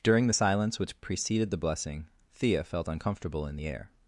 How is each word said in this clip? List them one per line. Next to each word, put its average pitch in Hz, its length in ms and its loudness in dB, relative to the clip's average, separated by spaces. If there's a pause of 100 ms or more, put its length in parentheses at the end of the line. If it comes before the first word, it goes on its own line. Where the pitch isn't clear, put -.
During 113 220 6
the 117 80 4
silence 104 480 2
which - 220 -4
preceded 110 500 -2
the 98 60 0
blessing, 78 500 -4 (280)
Thea 92 300 2
felt 85 220 -4
uncomfortable 80 600 -4
in 73 100 -8
the 73 140 -6
air. 62 240 -10 (160)